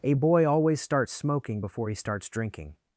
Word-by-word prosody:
A 140 +2 +3
boy 160 +4 +5
always 155 0 +3
starts 140 -4 0
smoking 140 -8 -3
before 105 +2 -6
he 105 - -4
starts 105 0 -6
drinking. 100 -9 -8
130 Hz, 180 wpm, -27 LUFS, 105-150 Hz, -, boy